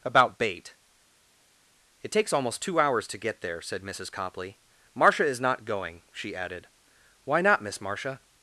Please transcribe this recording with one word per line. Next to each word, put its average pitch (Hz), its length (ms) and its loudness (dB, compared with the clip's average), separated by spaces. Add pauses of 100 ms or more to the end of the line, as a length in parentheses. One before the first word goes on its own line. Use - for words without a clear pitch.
'About 127 360 6
bait; 92 360 -4 (1300)
it - 80 -10
takes 214 200 2
almost 135 300 0
two 175 180 0
hours 135 280 2
to - 100 -12
get 107 240 -6
there,' 85 220 -6
said 95 200 -8
Missus 95 280 -10
Copley. 92 480 -8 (340)
'Marcia 175 320 4
is 127 160 -2
not 127 240 0
going,' 90 380 -6 (100)
she 98 240 -8
added. 87 320 -8 (560)
'Why 151 160 2
not, 196 220 4
Miss 104 180 -8
Marcia? 104 400 -6 (220)